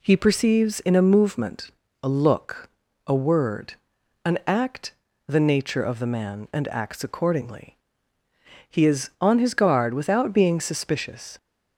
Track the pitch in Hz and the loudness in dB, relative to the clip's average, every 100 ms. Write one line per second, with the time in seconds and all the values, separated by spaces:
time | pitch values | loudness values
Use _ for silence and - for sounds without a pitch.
0 | - 190 214 - 226 220 220 214 180 185 | 4 4 4 2 2 2 2 -2 2 4
1 | 185 202 208 - 107 - - _ _ _ | 6 6 4 -2 -8 -8 -18 _ _ _
2 | 135 139 151 123 - - - _ _ _ | -4 2 4 2 -2 -16 -16 _ _ _
3 | - 135 135 165 123 104 - - _ _ | -4 -2 2 0 0 -4 -12 -20 _ _
4 | _ _ 170 170 - 202 262 - - _ | _ _ -4 -2 0 -2 -2 -8 -16 _
5 | _ _ - 151 151 143 135 135 117 117 | _ _ -2 0 2 2 -2 -4 -4 -4
6 | 120 120 104 101 107 151 135 - 107 - | -4 -4 -6 -10 -8 -6 -6 -6 -8 -10
7 | 143 - 170 156 120 131 - _ _ _ | -10 -4 -2 -2 -6 -16 -18 _ _ _
8 | _ _ _ _ _ - _ - 156 143 | _ _ _ _ _ -20 _ 2 2 2
9 | - _ 190 240 240 - 196 131 120 127 | -6 _ 2 2 2 2 2 2 0 -2
10 | 151 214 262 208 180 170 - 156 - 147 | -2 0 2 2 2 2 -4 -8 -4 -6
11 | - - - - _ _ _ | -6 -14 -18 -20 _ _ _